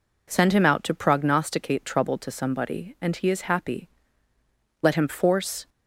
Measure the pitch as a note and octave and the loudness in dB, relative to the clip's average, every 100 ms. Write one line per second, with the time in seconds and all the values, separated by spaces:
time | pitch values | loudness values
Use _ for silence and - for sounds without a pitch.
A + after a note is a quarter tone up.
0 | _ _ _ - F3+ G3+ E3+ C#3+ - E3 | _ _ _ 2 4 4 4 2 -2 0
1 | - C#3+ D3 D3 D3+ - - C3+ - C#3 | 2 2 2 0 0 -6 -4 -4 -2 -2
2 | C3 C3 - - C3 C3 B2 - F3 - | -2 -4 -6 -6 -4 -2 -4 -6 -10 -6
3 | F3 E3+ F#3 F#3+ - F3+ - B2 - _ | -6 -2 -2 -2 -2 -2 -2 -8 -10 _
4 | _ _ _ _ _ _ _ _ D#3+ E3 | _ _ _ _ _ _ _ _ 2 2
5 | D3 - F3 F#3+ - - - _ | 0 2 2 2 -4 -10 -14 _